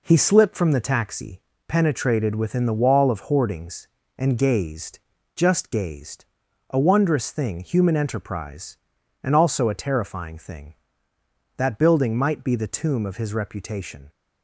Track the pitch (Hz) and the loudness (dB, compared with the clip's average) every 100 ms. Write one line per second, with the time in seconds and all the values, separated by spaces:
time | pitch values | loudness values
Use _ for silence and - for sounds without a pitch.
0 | - 165 - 208 214 - 170 135 - 127 | 4 2 6 6 4 2 0 2 0 -2
1 | 107 - - 92 _ _ - 165 160 135 | -4 -10 -14 -16 _ _ -4 0 0 0
2 | 131 113 107 107 110 127 120 110 123 139 | 0 2 0 -2 -2 -2 -2 2 4 4
3 | 139 107 - 147 117 82 85 - - _ | 2 0 0 0 0 -4 -10 -14 -18 _
4 | _ - 135 120 135 117 82 78 - - | _ -4 -2 2 2 2 -2 -8 -16 -18
5 | _ _ _ - 175 180 - 110 87 71 | _ _ _ 0 0 0 -2 -4 -4 -8
6 | 71 - _ _ _ _ _ 135 151 208 | -16 -20 _ _ _ _ _ 0 4 4
7 | 190 147 - - 127 85 92 175 175 156 | 4 0 -2 -6 -4 -6 -2 2 2 2
8 | 143 110 - 87 73 73 - - _ _ | -2 -6 -6 -8 -8 -14 -18 -20 _ _
9 | _ _ 127 151 165 - 117 107 139 135 | _ _ 0 2 2 2 -2 -2 -2 -2
10 | 101 92 82 80 - 80 76 - _ _ | -2 -8 -10 -12 -12 -14 -14 -20 _ _
11 | _ _ _ _ _ - 131 110 165 165 | _ _ _ _ _ -4 -4 2 4 4
12 | 123 113 139 156 - 120 110 - 160 127 | 2 0 0 -2 -2 -2 -2 -4 -2 -2
13 | 101 92 110 110 104 104 - 104 92 73 | -4 -4 -4 -4 -4 -8 -8 -8 -8 -16
14 | 71 _ _ _ | -20 _ _ _